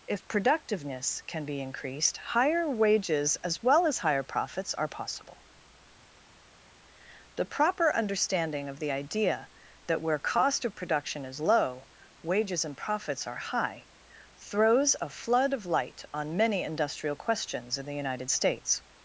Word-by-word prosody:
If 205 - -4
productiveness 200 - 0
can 160 -2 -5
be 145 -1 -5
increased, 135 +2 -1
higher 305 +8 +2
wages 210 - +3
as 175 -2 -2
well 285 +8 +6
as 305 -5 +2
higher 145 -5 +2
profits 190 +7 -3
are - - -2
possible. - - -9 1.9
The - - 0
proper 325 +1 +2
understanding 170 -9 0
of 140 - -11
the 150 -2 -2
idea 160 +9 -1 0.4
that 165 - +1
where 160 -1 0
cost 275 - +2
of 230 -4 -3
production 150 -5 -2
is 130 +3 -9
low 135 - +2 0.3
wages 180 -1 0
and 145 -3 -8
profits 210 0 -3
are - - -7
high, - - -3 0.5
throws 230 +7 +4
a - - -4
flood 250 +4 +1
of 235 -9 -3
light 170 - -2
on 150 +3 -4
many 215 -4 +3
industrial 150 -1 -3
questions 135 - -2
in 135 - -8
the 145 +1 -8
United 130 -2 -2
States. - - +2
170 Hz, 140 wpm, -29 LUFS, 145-225 Hz, 1.9 s, well